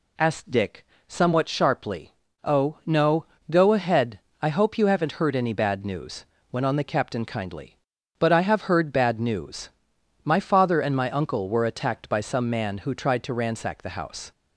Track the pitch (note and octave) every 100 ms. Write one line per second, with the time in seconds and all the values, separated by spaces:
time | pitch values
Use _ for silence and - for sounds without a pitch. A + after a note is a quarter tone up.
0 | _ - D#3+ - - B2+ G2 - _ _
1 | _ - F3 E3 - - D#3+ B2 G#2+ F2
2 | D2 _ _ _ - C#3+ C#3+ - - D#3
3 | D3+ D#3+ - _ - E3 G3 G#3+ F3 E3
4 | A#2+ G#2+ _ _ D#3 D3 G#3+ - G3+ G3
5 | D#3 - D#3 C3 A#2+ G#2 G#2 G2 G2+ F2+
6 | B1+ - - _ _ B2 C3+ D3 C#3+ D3+
7 | - A#2+ A2 A2 F#2 E2+ B1+ _ _ _
8 | _ _ E3 E3+ F#3+ G#3+ - E3+ D#3 C3+
9 | A#2+ A2 A#2 G2+ C#2+ - - _ _ _
10 | _ _ D3 E3+ - F#3+ F#3 E3 C3 C3+
11 | B2+ C#3+ D3+ A#2 F#2+ A#2 A#2 - C3 A2+
12 | - A2 - C3 A#2+ A#2 G#2+ G2+ C#3 B2+
13 | D3 B2+ - A#2+ A2+ A2+ G2+ E2+ F2+ F2
14 | C#2+ - - _ _